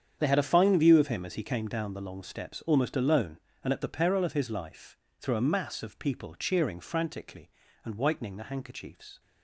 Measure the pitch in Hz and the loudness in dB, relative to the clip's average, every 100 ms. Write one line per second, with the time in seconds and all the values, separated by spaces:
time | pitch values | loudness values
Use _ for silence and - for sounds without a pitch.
0 | _ _ 143 139 139 170 196 185 165 160 | _ _ 2 2 6 6 6 6 8 8
1 | 143 104 90 - - 120 110 113 107 98 | 6 -2 -4 -8 -4 -2 -2 -4 -4 -6
2 | 98 95 - - 92 - - 147 127 139 | -8 -10 -10 -10 -10 -8 2 2 2 0
3 | 131 156 87 80 _ _ 131 131 123 - | 2 2 0 -8 _ _ -4 -2 -4 -2
4 | 170 196 175 147 113 101 78 - - _ | 0 0 0 -2 -2 -6 -8 -14 -20 _
5 | _ _ - 113 131 190 160 - 110 - | _ _ -2 0 0 -2 -6 -10 -10 -6
6 | 147 127 87 80 - 185 131 87 - 165 | -6 -4 -10 -8 -2 0 0 -4 -6 -4
7 | 165 117 - 87 - _ _ _ 120 107 | -4 -8 -14 -18 -20 _ _ _ -10 -2
8 | 143 156 107 98 - 135 - - 71 - | -2 -2 -8 -10 -8 -8 -8 -14 -14 -16
9 | - - _ _ | -20 -20 _ _